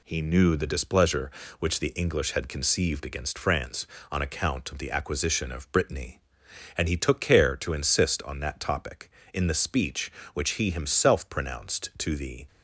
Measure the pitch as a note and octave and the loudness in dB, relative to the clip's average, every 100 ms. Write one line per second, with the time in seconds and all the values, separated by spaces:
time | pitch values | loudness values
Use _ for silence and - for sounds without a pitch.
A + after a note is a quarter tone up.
0 | - E2 D#2 F2+ F2+ D2+ C#2+ - - F#2+ | -4 -4 2 6 6 4 0 -2 2 4
1 | F2 C#2+ C2 - - - E2 - D2+ - | 4 2 -4 -12 -18 -6 -4 -2 -4 -2
2 | E2+ D#2+ C2+ - B1 C#2+ C2+ - F2 C#2+ | -2 0 -2 -2 -4 -4 -2 0 0 -2
3 | C#2 - - - F#2+ D#2+ A#1+ - - - | -6 -8 -8 -2 2 2 -2 -10 -12 -16
4 | - D2 C#2 - E2+ C2+ - C2+ C#2+ C#2+ | -8 -6 -6 -2 -2 -2 -8 -8 -4 -4
5 | - C#2+ E2 - B1 A#1+ - D#2+ - C2+ | -4 -4 -2 -2 -4 -10 2 2 2 -6
6 | G#1+ - _ _ _ - - - E2+ E2+ | -10 -16 _ _ _ -20 -8 -2 0 2
7 | - C3+ - A#2+ C#2 C2+ - D2+ C#2+ - | 4 2 6 8 8 0 -4 -2 0 2
8 | F2 - C2 C#2 D2 - - C#2 - - | 2 0 -6 -6 -6 -6 -4 -4 -6 -16
9 | - _ - - F2 D#2 - B2+ D2+ - | -20 _ -10 -2 0 0 0 -2 -2 -4
10 | - - - - - - G#2 E2 D2 - | -8 -12 -8 -4 -4 0 -2 0 -2 4
11 | C#3 G#2 - - C2+ A#1+ - - - - | 4 4 0 -6 -6 -10 -8 -8 -8 -6
12 | - D2 C2+ B1 - _ | -4 -4 -6 -10 -18 _